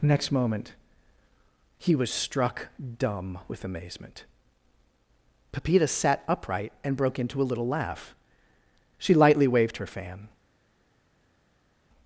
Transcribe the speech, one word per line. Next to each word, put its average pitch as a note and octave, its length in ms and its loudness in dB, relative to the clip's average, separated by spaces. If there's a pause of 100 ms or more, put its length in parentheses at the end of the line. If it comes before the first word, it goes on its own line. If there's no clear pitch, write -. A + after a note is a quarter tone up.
next D3 300 2
moment A#2+ 420 0 (1040)
he E3+ 180 2
was B2+ 160 -2
struck - 560 -4 (320)
dumb F#2+ 480 -4
with - 180 -10
amazement. F#2 600 -12 (1300)
Pepita E3 360 2
sat - 400 0
upright G#2 460 -4 (100)
and C#3 120 -2
broke C3 220 0
into C3 240 -4
a - 20 2
little A#2+ 240 -2
laugh. B2+ 460 -6 (840)
She - 160 4
lightly D3+ 320 6
waved A#2+ 300 2
her G2 100 -8
fan. F#2+ 400 -12 (1800)